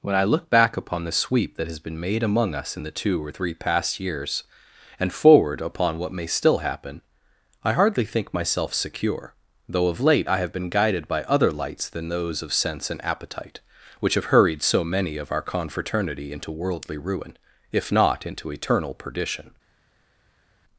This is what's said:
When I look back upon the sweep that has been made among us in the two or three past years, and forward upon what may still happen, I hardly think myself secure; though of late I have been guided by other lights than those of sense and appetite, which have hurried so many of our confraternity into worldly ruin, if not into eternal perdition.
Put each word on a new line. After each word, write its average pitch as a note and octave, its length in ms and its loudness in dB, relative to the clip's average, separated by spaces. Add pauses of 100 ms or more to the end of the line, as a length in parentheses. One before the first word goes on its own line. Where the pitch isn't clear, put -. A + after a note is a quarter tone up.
When G2+ 140 -2
I F#2+ 80 4
look B2 260 0
back A2+ 280 4
upon E2+ 260 -4
the E2 80 -4
sweep G#2+ 460 0
that E2 100 -4
has E2 100 -8
been D#2+ 220 -8
made G2+ 240 -2
among G2+ 320 2
us - 200 -8
in E2 60 -8
the D#2 100 -8
two F2 320 0
or D2+ 80 -8
three F2 240 -4
past - 460 -2
years, D2+ 460 -4 (560)
and F#2 120 0
forward E2 480 8
upon E2 380 0
what E2+ 140 -4
may E2+ 140 -6
still C3+ 320 2
happen, C#2 420 -6 (640)
I A2 80 2
hardly E3+ 320 2
think - 260 -2
myself F2 440 -2
secure; - 580 -4 (340)
though F2+ 200 2
of F2 120 0
late B2+ 300 4
I F#2+ 120 0
have F2+ 120 -2
been F2+ 180 -4
guided G2+ 380 0
by D2+ 160 -2
other A#2+ 260 2
lights D2 400 -4
than E2 200 -6
those E2+ 340 -4
of D2+ 100 -6
sense - 380 -4
and E2 140 -8
appetite, - 560 -8 (400)
which G2 140 2
have G#2 200 0
hurried F2 280 6
so F#2+ 200 2
many E2+ 320 0
of D2+ 160 -6
our D2+ 120 -2
confraternity D#2+ 920 -4
into D2 180 -8
worldly E2 460 -4
ruin, E2 400 -6 (340)
if G2+ 220 0
not G2 340 4
into D#2+ 240 -8
eternal D2 440 -2
perdition. - 580 -8 (1300)